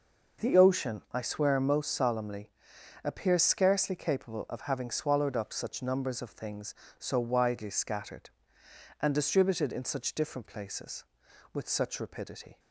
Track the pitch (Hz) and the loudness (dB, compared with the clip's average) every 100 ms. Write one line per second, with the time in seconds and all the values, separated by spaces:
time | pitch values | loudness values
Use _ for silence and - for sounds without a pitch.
0 | _ _ _ _ - 180 190 180 127 104 | _ _ _ _ 4 10 8 8 -2 -6
1 | _ 123 - - 147 135 135 147 147 - | _ -6 -4 0 2 4 2 2 0 0
2 | 127 113 107 101 104 _ - - - - | 0 0 -4 -8 -10 _ -20 -20 -20 -8
3 | - - 190 180 - - 190 196 - 185 | -8 -2 2 2 2 4 4 4 0 -2
4 | - 135 - 110 - 113 - 127 120 - | -2 -2 -2 -8 -6 -8 -4 -4 -4 -4
5 | 147 143 143 123 107 - 113 - 123 131 | 0 2 2 -2 -4 -6 -6 -4 -2 -2
6 | 131 123 120 - 107 104 101 - - - | -2 -6 -10 -8 -10 -8 -12 -16 -20 -14
7 | - 127 120 123 123 123 107 - - 104 | -2 0 2 2 2 0 -6 -6 -4 -6
8 | 101 - - _ _ _ - - - - | -6 -14 -16 _ _ _ -20 -20 -20 -2
9 | 151 143 143 190 185 175 135 107 127 131 | 0 0 2 4 4 2 -2 -2 -4 -4
10 | - - 151 131 - 110 98 - - - | -4 -2 -2 -4 -10 -10 -8 -10 -10 -14
11 | - _ _ - - 147 - - 127 - | -14 _ _ -20 -8 -8 -4 -2 -2 -2
12 | 110 - 101 90 - - _ | -8 -6 -10 -10 -16 -20 _